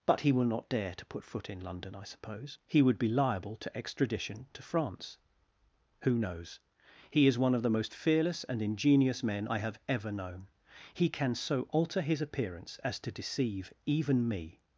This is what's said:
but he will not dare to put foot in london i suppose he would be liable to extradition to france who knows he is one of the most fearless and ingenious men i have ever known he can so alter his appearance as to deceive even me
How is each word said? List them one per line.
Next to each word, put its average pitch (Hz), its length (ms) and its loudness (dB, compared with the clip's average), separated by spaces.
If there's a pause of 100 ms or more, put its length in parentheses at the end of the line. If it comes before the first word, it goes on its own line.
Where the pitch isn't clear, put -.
but - 160 4
he 147 100 4
will 127 140 4
not 113 240 0
dare 101 260 0
to - 100 -14
put - 180 -10
foot - 260 -10
in 95 120 -8
london 92 340 -8
i 98 80 -12
suppose 110 540 -12 (100)
he 151 140 6
would 127 160 6
be 117 120 2
liable 110 480 0
to - 200 -10
extradition 113 760 -4
to - 100 -16
france - 560 -6 (840)
who 123 120 4
knows 87 420 -4 (520)
he 143 160 6
is 123 100 4
one 127 160 4
of 120 80 2
the 117 80 2
most 113 240 0
fearless 160 520 0
and 110 180 -4
ingenious 131 580 4
men 104 260 -2
i 113 140 -2
have 107 300 -4
ever 110 240 -2
known 92 340 -8 (480)
he 175 140 2
can 127 260 0
so 131 360 -2
alter 165 300 0
his 147 200 -2
appearance 92 640 -6
as 117 160 -4
to 117 100 -6
deceive 101 600 -4 (140)
even 139 420 2
me 90 320 -6 (160)